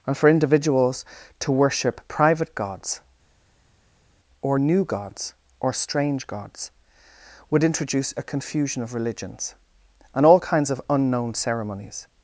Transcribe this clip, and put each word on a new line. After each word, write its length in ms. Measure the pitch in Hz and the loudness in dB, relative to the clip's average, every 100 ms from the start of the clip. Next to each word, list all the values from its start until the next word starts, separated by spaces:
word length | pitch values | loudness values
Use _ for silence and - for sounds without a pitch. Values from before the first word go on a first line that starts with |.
| - | -4
And 100 | 139 | 4
for 120 | 151 | 6
individuals 760 | 160 147 151 151 131 127 131 - - - _ | 6 4 4 4 2 2 0 -12 -20 -20 _
to 120 | - | 0
worship 560 | 135 139 - 127 - _ | 2 2 2 -2 -4 _
private 480 | - 151 160 160 | 2 4 4 -4
gods, 460 | - 101 95 - - _ _ _ _ _ _ _ _ _ _ _ _ _ _ | -6 -8 -8 -10 -12 _ _ _ _ _ _ _ _ _ _ _ _ _ _
or 180 | 135 139 | -2 0
new 280 | 143 185 | 2 2
gods, 500 | 185 101 101 - - _ _ _ | 0 -4 -8 -12 -14 _ _ _
or 140 | 131 | -4
strange 540 | 120 - 147 143 135 - | -4 -4 -2 -2 -2 -6
gods, 440 | 104 98 - - _ _ _ - - - - - | -12 -12 -14 -16 _ _ _ -20 -20 -20 -20 -2
would 140 | 156 | 2
introduce 500 | 160 160 147 135 139 - | 2 0 -2 -4 -4 -8
a 80 | |
confusion 580 | - 143 - 156 139 131 | -6 -8 -4 -4 -4 -4
of 120 | 117 | -6
religions, 600 | 123 117 110 95 113 - - _ _ _ _ _ | -4 -4 -6 -12 -10 -12 -12 _ _ _ _ _
and 120 | 131 151 | 2 6
all 140 | 180 | 6
kinds 300 | - 160 143 | 6 0 0
of 120 | 131 - | -4 -2
unknown 440 | 143 131 123 120 | 0 2 0 -4
ceremonies. 760 | 110 123 117 104 101 107 - - _ | -4 -4 -4 -4 -8 -12 -16 -18 _